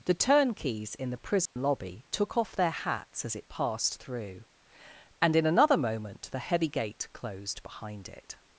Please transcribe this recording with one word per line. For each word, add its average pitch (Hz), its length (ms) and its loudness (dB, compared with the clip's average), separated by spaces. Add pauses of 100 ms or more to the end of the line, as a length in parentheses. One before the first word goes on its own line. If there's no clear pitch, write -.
The 175 100 2
turnkeys 208 800 2
in 127 160 -4
the 123 80 -4
prison - 440 -2
lobby 120 480 -2
took - 280 0
off - 180 -2
their 175 140 4
hats - 560 -6
as 113 100 -4
it - 140 -10
passed - 520 -2
through, 110 420 -8 (760)
and 160 160 6
in 156 100 6
another 202 300 6
moment 110 560 -4
the 135 60 -4
heavy 170 300 0
gate 117 440 -4
closed 101 500 -8
behind 104 460 -10
it. - 280 -16 (240)